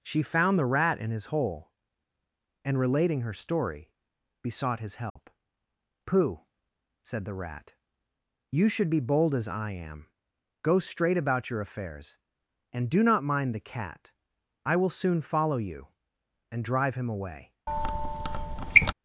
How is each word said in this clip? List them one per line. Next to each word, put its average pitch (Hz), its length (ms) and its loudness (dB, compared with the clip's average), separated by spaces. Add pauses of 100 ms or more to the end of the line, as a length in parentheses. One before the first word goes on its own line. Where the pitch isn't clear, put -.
She 156 200 0
found 180 340 4
the 151 80 4
Rat 143 340 2
in 110 120 -4
his 110 160 -4
hole 101 440 -2 (920)
and 139 140 0
relating 139 440 2
her 117 120 -4
story, 95 580 -4 (520)
besought 120 360 -2
his 110 160 -8
help. - 360 -10 (760)
"Pooh!" 156 360 2 (600)
said 107 240 -6
the 104 80 -6
Rat, 80 400 -8 (760)
"You 185 180 4
should 208 200 2
be 156 100 4
bold 143 340 2
as 117 140 0
I 107 240 -4
am; 78 400 -10 (500)
go 170 160 4
straight 180 400 0
about 135 320 0
your 110 120 0
affairs, 85 560 -8 (540)
and 123 180 -2
do 165 120 4
not 220 220 4
mind 139 320 0
the 107 120 -8
Cat. - 460 -10 (500)
I 156 120 2
will 180 180 2
soon 175 280 2
follow 156 360 0
you, 80 300 -6 (640)
and 117 120 -4
drive 131 320 0
him 127 140 -2
away." 95 440 -6 (1500)